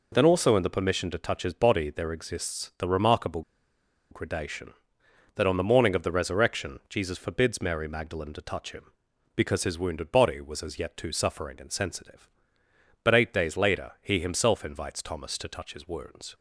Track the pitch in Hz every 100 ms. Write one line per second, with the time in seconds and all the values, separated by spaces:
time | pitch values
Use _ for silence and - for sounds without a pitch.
0 | _ 127 151 175 139 104 87 - 95 -
1 | 90 87 - 95 92 - 117 87 76 80
2 | 80 80 - 85 - - - _ 90 92
3 | 113 117 - 82 - _ _ _ _ _
4 | _ - 80 82 73 - - - _ _
5 | _ _ _ - 95 92 95 127 113 90
6 | 87 87 85 90 117 - - - _ 107
7 | 92 90 - 92 123 - 90 82 78 80
8 | 80 80 73 76 - 90 - - _ _
9 | _ _ _ - - - 101 82 92 80
10 | 80 127 113 69 69 76 78 - 85 -
11 | 85 76 85 - 76 67 69 - 92 -
12 | - - _ _ _ _ _ _ _ _
13 | 113 117 113 104 82 87 101 85 64 _
14 | - 98 87 87 120 98 85 71 73 -
15 | - 80 67 - - - - - 80 80
16 | - - - -